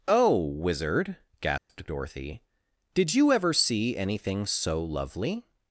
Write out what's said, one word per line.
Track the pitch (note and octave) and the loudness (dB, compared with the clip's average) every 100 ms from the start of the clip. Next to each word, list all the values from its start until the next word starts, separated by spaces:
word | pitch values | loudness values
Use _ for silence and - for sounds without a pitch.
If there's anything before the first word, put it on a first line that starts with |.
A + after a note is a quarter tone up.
| - | 4
"Oh, | A3+ A#3 | 4 6
Wizard," | A2+ D#2 C#2+ F2 D2 D#2 A2+ F#3+ - _ _ | 4 0 -2 -2 -2 0 0 -2 -8 _ _
gasped | D#2+ C#2+ _ - | -4 -4 _ -18
Dorothy, | - C#2+ C2 C2+ C2+ E2+ _ _ _ _ _ | -8 -6 -6 -8 -10 -12 _ _ _ _ _
"did | - E3+ | 0 2
you | B3 D4 | 4 4
ever | B3 F3+ | 4 2
see | D#3 - A2 A#2 | 2 0 0 0
anything | - F#2+ G#2 - F#2+ G2+ | -2 -2 -2 -2 -2 -2
so | - - D#2+ | -2 -2 -2
lovely?" | E2 D2 C#2 E2+ B2 A3+ _ _ _ | -2 -4 -6 -6 -4 -6 _ _ _